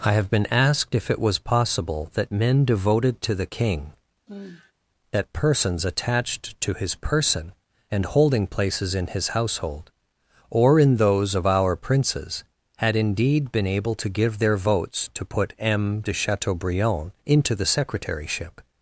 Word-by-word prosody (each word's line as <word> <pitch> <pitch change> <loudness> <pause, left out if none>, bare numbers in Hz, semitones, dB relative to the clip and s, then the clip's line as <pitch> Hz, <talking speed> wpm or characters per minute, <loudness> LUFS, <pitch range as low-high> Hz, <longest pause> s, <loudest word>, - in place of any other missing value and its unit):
I 105 - +3
have 105 -2 +1
been 105 -3 +2
asked 135 +3 +3
if 115 - -1
it - - -1
was 105 -4 +2
possible 85 -10 -1
that - - -2
men 125 +7 +3
devoted 115 +1 +1
to 110 - -1
the 95 -1 -3
King, 80 -12 -3 1.2
that - - -2
persons 100 - +1
attached 120 +6 -2
to - - 0
his - - -4
person 95 - 0 0.4
and 100 -2 -1
holding 135 -3 +3
places 95 -1 -2
in 90 -2 -2
his 95 -1 -2
Household 85 -9 -3 0.6
or 125 +7 +6
in 135 -4 +6
those 100 -2 +2
of 95 0 -1
our 95 -1 +3
Princes 130 +8 -1 0.3
had 110 0 +1
indeed 115 +6 +1
been 110 -4 0
able 100 +4 -1
to 105 - -5
give 110 +2 -1
their 105 -1 +3
votes 105 +1 -1
to - - -6
put - - -3
M. 105 -1 -1
de 100 - -2
Chateaubriand 95 -2 -2
into 145 -4 +3
the 100 -3 -4
secretaryship. - - -2
105 Hz, 155 wpm, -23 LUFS, 95-120 Hz, 1.2 s, or